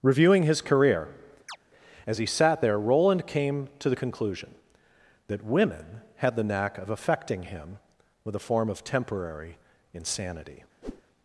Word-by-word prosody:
Reviewing 165 +8 +7
his 155 -1 +3
career, 135 - +3 1.0
as 110 +1 -3
he 110 - -2
sat 160 +3 +3
there, 105 -1 +2
Roland 165 - +4
came 140 -2 -2
to 140 - 0
the 125 - +1
conclusion 115 -7 -5 0.7
that 105 +1 -7
women 130 - 0 0.2
had 125 -4 0
the 115 - -1
knack 100 -1 -2
of 95 +1 -12
affecting 100 -3 -2
him 95 +1 -14 0.5
with 110 -1 -8
a - - -3
form 115 -2 -1
of 110 +2 -7
temporary 90 - -5 0.4
insanity. 85 0 -7
110 Hz, 140 wpm, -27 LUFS, 100-140 Hz, 1.0 s, Reviewing